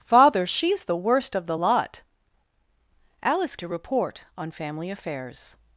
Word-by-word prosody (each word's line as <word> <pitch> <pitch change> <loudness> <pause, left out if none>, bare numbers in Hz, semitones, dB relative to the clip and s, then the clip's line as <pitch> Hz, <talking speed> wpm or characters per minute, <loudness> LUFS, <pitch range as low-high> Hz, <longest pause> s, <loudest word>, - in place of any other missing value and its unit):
"Father, 245 -6 +7
she's 365 - +1
the 175 - -1
worst 250 +6 +1
of 190 -3 -2
the 165 -1 -3
lot." 200 +9 0 1.2
Alice 355 -6 0
to 175 - -9
report 180 +9 -4
on 160 - -8
family 160 +3 -8
affairs. 140 -10 -10
185 Hz, 135 wpm, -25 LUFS, 165-255 Hz, 1.2 s, Father